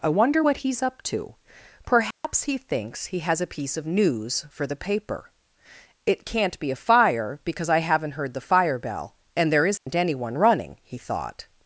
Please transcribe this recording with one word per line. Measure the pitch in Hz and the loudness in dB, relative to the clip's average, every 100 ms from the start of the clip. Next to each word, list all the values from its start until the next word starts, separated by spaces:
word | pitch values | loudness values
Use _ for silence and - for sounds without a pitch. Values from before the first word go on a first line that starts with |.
"I | 160 | 0
wonder | 175 247 311 | 2 2 4
what | 302 277 | 2 0
he's | 262 247 | -4 -2
up | 254 - | -4 -4
to? | - 104 - - _ - - _ | -6 -6 -6 -14 _ -20 -20 _
Perhaps | - 240 214 - - - | 2 2 2 -6 -6 -4
he | - 269 | -4 -6
thinks | _ 127 107 123 - | _ -4 -4 -10 -8
he | 180 | -6
has | 160 165 | -2 -2
a | 180 | -2
piece | - 143 170 | -4 -6 -6
of | 156 | -2
news | 190 196 117 110 - 147 | 2 2 2 -4 -6 -8
for | - 139 | -8 -6
the | |
paper. | 139 190 208 - 101 - _ _ _ - - - _ | -6 -4 -4 -4 -8 -8 _ _ _ -20 -20 -20 _
It | - - | -2 -2
can't | - 226 190 - | -2 -2 -2 -2
be | 143 | -4
a | |
fire | 131 - 233 214 117 107 147 | -4 4 6 6 2 -4 -6
because | - 156 165 | -8 -6 2
I | 160 | 2
haven't | 165 160 156 | 4 0 0
heard | 143 139 | -4 -6
the | 127 | -6
fire | - 185 175 127 | 2 4 4 0
bell | 120 95 73 _ _ | -4 -6 -8 _ _
and | - 160 | 0 2
there | 151 170 | 4 2
isn't | 202 - | 0 -2
anyone | 170 180 135 117 | 0 0 -2 -4
running," | 127 220 175 76 - | 2 4 4 -2 -16
he | _ 123 | _ -14
thought. | - 95 60 - - _ | -6 -4 -4 -12 -20 _